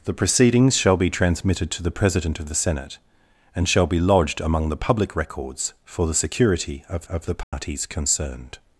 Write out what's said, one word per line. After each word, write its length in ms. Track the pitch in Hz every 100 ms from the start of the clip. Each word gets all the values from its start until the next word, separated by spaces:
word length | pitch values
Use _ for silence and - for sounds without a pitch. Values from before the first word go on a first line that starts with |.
The 80 | -
proceedings 600 | 90 95 - 123 120 131
shall 220 | - 101 90
be 140 | 90
transmitted 580 | - 90 85 95 90 85
to 120 | -
the 80 | 87
President 480 | - 98 90 80 73
of 100 | 76
the 60 |
Senate, 420 | - - 73 67 - _ _ _ _ _
and 140 | - 90
shall 160 | 101
be 140 | 85 87
lodged 420 | 90 95 78 -
among 280 | 80 80 78
the 80 | 73
public 380 | - 110 98
records 600 | - 80 - 67 65 - _
for 220 | - - 82
the 80 |
security 680 | 80 85 - 120 87 - 71 -
of 160 | 90 -
of 160 | 90
the 100 | -
parties 520 | 82 - 76 - 73 -
concerned. 720 | - 71 - 73 62 62 - _